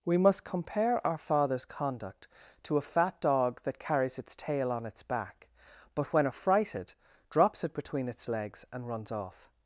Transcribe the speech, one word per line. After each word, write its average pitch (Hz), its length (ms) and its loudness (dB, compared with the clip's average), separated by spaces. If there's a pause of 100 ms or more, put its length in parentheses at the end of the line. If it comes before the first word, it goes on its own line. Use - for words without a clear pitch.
We 175 140 2
must 190 260 6
compare 214 640 -2
our 160 120 0
father's 143 480 0
conduct 123 640 -6 (360)
to 151 140 0
a 143 40 4
fat 170 400 0
dog 131 420 2
that 139 140 -4
carries 135 400 0
its - 180 -8
tail 139 360 -2
on 117 140 -4
its - 180 -10
back, - 440 -6 (460)
but 143 180 -2
when 151 140 4
affrighted 185 680 0 (360)
drops 180 340 4
it 160 100 -6
between 135 360 -4
its - 180 -8
legs 107 460 -4
and 123 140 -8
runs 113 240 -6
off. 101 400 -8 (140)